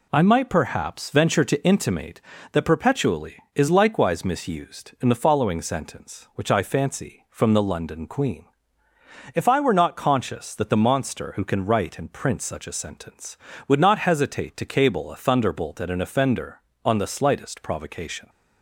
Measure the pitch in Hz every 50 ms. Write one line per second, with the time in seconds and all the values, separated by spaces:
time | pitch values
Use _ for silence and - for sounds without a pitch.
0 | _ _ - 143 170 202 226 262 269 - - 175 127 - - 98 76 80 - -
1 | - - - 143 160 156 - 175 139 - 156 - - 175 196 - - - 92 80
2 | 73 78 - - _ - - - - - - 147 147 - 165 156 - 247 269 -
3 | - 123 87 76 78 80 - - _ _ _ - 143 143 175 196 208 220 220 -
4 | 120 95 87 82 - 92 85 - - - 82 76 73 - - - - - _ _
5 | - 123 120 - - 160 151 143 127 101 85 82 80 - - 80 78 - - -
6 | - - - - - _ _ - 98 - 110 101 92 - - 135 135 123 - -
7 | - - - _ _ _ _ - 123 110 107 107 104 98 90 82 82 80 82 80
8 | 80 - - - 143 131 82 71 - _ _ _ _ _ _ _ _ _ _ _
9 | _ - - - - - - 170 - 240 254 294 285 269 208 180 175 156 - -
10 | - 160 139 131 - - - - - - - - 107 - 120 107 107 120 135 135
11 | 117 - - - 71 69 - - 95 - - 98 92 98 113 113 87 78 - -
12 | 82 85 - - - 139 - 80 - - - 78 - - - - - 80 - _
13 | - - _ _ - - - _ - - - - - - 135 139 170 196 214 180
14 | - 180 170 143 143 - - - 80 71 _ - - - - 139 139 131 92 82
15 | 73 76 - - - 135 127 127 110 95 80 - 85 73 - - 90 85 90 90
16 | 90 - - 139 135 135 117 82 71 71 - _ _ _ _ _ _ 123 113 104
17 | 95 - - - 135 143 123 - - - - - - - 87 76 76 73 - -
18 | 82 76 - - - _ _ _ _ _ _ _